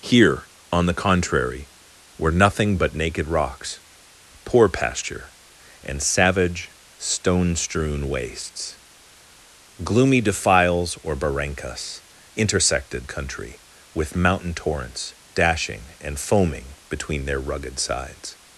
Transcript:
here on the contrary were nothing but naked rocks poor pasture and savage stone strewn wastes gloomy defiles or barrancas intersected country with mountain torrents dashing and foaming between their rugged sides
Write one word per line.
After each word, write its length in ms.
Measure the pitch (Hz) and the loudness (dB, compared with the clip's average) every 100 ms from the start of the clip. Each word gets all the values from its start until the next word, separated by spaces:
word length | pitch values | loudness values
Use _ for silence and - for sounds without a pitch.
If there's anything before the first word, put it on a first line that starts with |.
here 480 | - 123 95 65 - - - | 6 6 6 2 -8 -20 -2
on 160 | 87 87 | 0 2
the 60 | |
contrary 760 | 80 101 92 85 71 62 65 73 - - - - - | 0 2 2 2 0 0 -6 -14 -20 -20 -20 -20 -2
were 140 | 80 | 0
nothing 460 | 85 101 - 104 92 | 4 4 4 0 2
but 180 | 87 | 0
naked 320 | 80 80 78 78 | 0 -2 -2 -2
rocks 540 | 82 65 - - - - - - - - - | 0 -2 -6 -12 -14 -18 -20 -20 -20 -20 -18
poor 220 | - 123 104 | 2 6 6
pasture 680 | - 60 60 - - - - - - - - | 4 -4 -4 -8 -10 -14 -20 -20 -20 -20 -16
and 180 | - 69 | -8 -4
savage 720 | - - 92 92 90 87 - - - - | 0 4 4 4 2 0 -12 -20 -20 -12
stone 580 | - - 92 90 90 | -6 -2 2 2 2
strewn 520 | 82 - 87 78 71 69 | 0 -2 -4 -2 -4 -4
wastes 720 | 67 60 - - - - - - - - - - - - - - - | -4 -6 -10 -14 -12 -12 -14 -20 -20 -20 -20 -20 -20 -20 -20 -20 -10
gloomy 380 | 80 107 135 131 | 0 4 6 4
defiles 760 | 107 90 107 92 87 87 85 - | 2 0 4 6 4 2 -2 -6
or 140 | 82 | -6
barrancas 840 | 71 76 69 71 71 64 - - - - - - | -2 -2 -2 -4 -8 -10 -10 -12 -14 -18 -20 -12
intersected 720 | - 107 95 - 69 - 64 62 | -2 0 2 2 0 -2 -10 -8
country 540 | - 67 - 55 - - - - | -10 -8 -10 -12 -16 -20 -20 -8
with 220 | - - 92 | -4 -2 2
mountain 380 | 90 92 87 | 2 0 -4
torrents 600 | 82 - 76 62 - - - - | -6 -4 -6 -8 -12 -14 -16 -8
dashing 540 | - 85 80 - 50 - - | 0 0 0 -4 -10 -14 -12
and 180 | 76 71 | -10 -8
foaming 560 | - 104 87 69 64 - - | 2 4 4 0 -12 -20 -10
between 360 | 78 - 73 69 | -8 -4 -6 -4
their 140 | 69 | -4
rugged 400 | 67 71 64 65 | -4 -8 -8 -8
sides 580 | - 60 65 62 - - - | -4 -4 -6 -14 -16 -16 -20